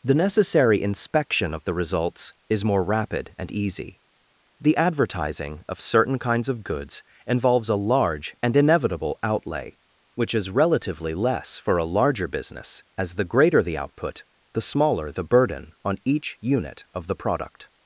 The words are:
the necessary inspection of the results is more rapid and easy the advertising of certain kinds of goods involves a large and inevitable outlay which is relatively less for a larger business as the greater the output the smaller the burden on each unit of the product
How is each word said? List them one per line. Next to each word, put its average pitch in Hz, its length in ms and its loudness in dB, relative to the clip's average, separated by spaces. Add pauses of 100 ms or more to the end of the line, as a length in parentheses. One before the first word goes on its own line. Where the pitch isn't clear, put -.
the 135 120 2
necessary 156 640 4
inspection 101 720 0
of 80 100 -8
the 90 120 -2
results 85 580 -2 (160)
is 104 160 0
more 98 180 2
rapid 92 540 -4
and 87 140 -8
easy 101 500 -4 (580)
the 151 160 4
advertising 87 960 -2
of - 100 -8
certain 117 380 2
kinds 120 320 -2
of 117 140 -4
goods 71 400 -4 (240)
involves 123 420 2
a 104 140 0
large 101 580 0
and 120 140 0
inevitable 135 680 2
outlay 82 560 -4 (380)
which 117 180 -2
is 98 160 -2
relatively 98 640 0
less 101 460 -2
for 92 180 2
a 82 80 0
larger 101 420 2
business 65 560 -8 (140)
as 87 160 -2
the 90 160 -2
greater 143 320 6
the 82 160 -4
output 69 460 -8 (300)
the 113 140 0
smaller 120 440 0
the 90 120 -6
burden 82 480 2 (140)
on 98 180 0
each 143 380 -2
unit 110 420 -2 (100)
of 85 140 -6
the 92 80 -2
product - 540 -4 (160)